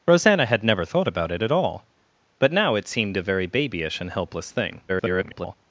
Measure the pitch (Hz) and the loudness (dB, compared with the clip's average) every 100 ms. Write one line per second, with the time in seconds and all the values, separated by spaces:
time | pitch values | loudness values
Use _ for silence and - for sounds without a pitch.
0 | - 170 214 196 127 113 110 98 85 175 | 6 6 6 4 2 2 2 2 2 0
1 | 170 87 82 87 113 165 123 87 _ _ | 0 -2 -4 -2 0 0 -2 -6 _ _
2 | _ _ _ _ 139 175 202 104 - - | _ _ _ _ 2 4 2 0 -2 -4
3 | 104 95 90 95 90 123 147 90 80 - | -2 -2 -2 -2 0 -2 -2 -4 -6 -6
4 | 87 95 87 85 - - 95 - - 92 | -6 -6 -6 -8 -6 -6 -6 -8 -6 -2
5 | 90 92 95 87 90 - _ | 0 -2 -4 -10 -12 -12 _